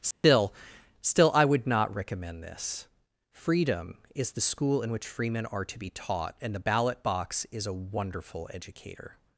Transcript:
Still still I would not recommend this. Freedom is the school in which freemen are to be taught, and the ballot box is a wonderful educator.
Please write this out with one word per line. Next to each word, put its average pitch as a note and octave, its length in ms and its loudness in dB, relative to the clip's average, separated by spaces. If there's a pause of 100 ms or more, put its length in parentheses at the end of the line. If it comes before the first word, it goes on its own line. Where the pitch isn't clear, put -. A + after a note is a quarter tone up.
Still A#2+ 500 4 (500)
still D#3+ 320 6
I D3+ 120 8
would C#3 220 2
not G#2+ 260 2
recommend F2+ 500 -6
this. - 440 -10 (440)
Freedom C3 680 0 (160)
is C3 200 -4
the - 80 -4
school C#3 400 0
in A2+ 100 -4
which A2 160 -4
freemen A2+ 400 -2
are G2 180 -4
to - 140 -12
be G2 100 -8
taught, F2 520 -4
and A#2 120 -4
the G2 60 -4
ballot A#2 460 0
box F#2 480 -2
is G#2+ 160 -6
a G2 60 -4
wonderful F#2+ 800 -6
educator. - 680 -14 (200)